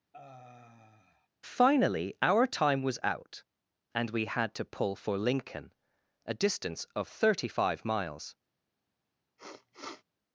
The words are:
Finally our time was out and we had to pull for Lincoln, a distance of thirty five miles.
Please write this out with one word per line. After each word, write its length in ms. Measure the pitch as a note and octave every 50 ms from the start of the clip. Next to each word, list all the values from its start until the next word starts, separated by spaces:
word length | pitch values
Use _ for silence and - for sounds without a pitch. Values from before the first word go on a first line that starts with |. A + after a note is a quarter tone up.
| _ _ _ D3 C#3+ C#3 C3 B2+ B2+ B2 B2 B2 A#2+ A#2 A#2 A#2 A2+ A2 A2 A2 _ _ _ _ _ _ _ _ -
Finally 680 | - - - B3 C4+ D4 C#4 G3+ B2 F#2+ D#2+ E2+ G2 - _
our 240 | B2+ D3 G3 A3 B3+
time 360 | B3+ - - D#3 D3 C#3 C3+
was 160 | C3 C3+ A#2+ -
out 400 | - G#2 F2 - - - - - _ _ _ _ _ _ _ _ _ _ _
and 160 | A#2+ A#2+ A2
we 140 | A2 A2+ A2
had 300 | G#2 - A#2+ A#2 G#2+ _
to 100 | - G#2+
pull 320 | _ - - A2+ G2 G2
for 220 | - - A2 G2+ G2
Lincoln, 540 | G#2 A#2+ C3 C3+ - - - E2 C#2+ E2+ _ _ _ _ _ _ _ _ _ _ _
a 80 | -
distance 540 | A2+ - - G3+ - - - F2 E2 - - _ _
of 140 | G#2+ G2
thirty 420 | - - - - A3 G3 - -
five 380 | A2 - - G#2 F#2 E2+ D#2+ -
miles. 500 | A2 G#2+ G#2 F#2 D#2+ D2 D2 - - - _ _ _ _ _ _ _ _ _ _ _ _ _ _ _ _ _ _ _ _ _ - - - - _ _ _ - - - - - _ _ _ _ _ _